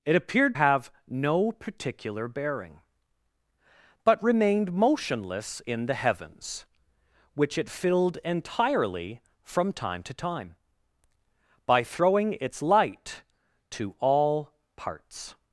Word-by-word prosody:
It 155 +3 +3
appeared 250 +9 +3
have 140 - +3 0.2
no 150 - +1
particular 120 - -8
bearing, 120 - -6 1.3
but 225 -2 +6
remained 210 -4 +3
motionless 130 - 0
in 120 0 -3
the - - 0
heavens, - - -3 0.7
which 145 +1 0
it 160 - -2
filled 180 0 +1
entirely 165 - -1 0.2
from 180 +2 -1
time 90 0 -6
to 135 - -11
time, 165 - -7 1.1
by 125 -1 +5
throwing 200 - +2
its 130 +1 -6
light 200 +5 +2 0.5
to 100 -2 -7
all 150 +3 +2 0.2
parts." - - -11
150 Hz, 105 wpm, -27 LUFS, 120-200 Hz, 1.3 s, but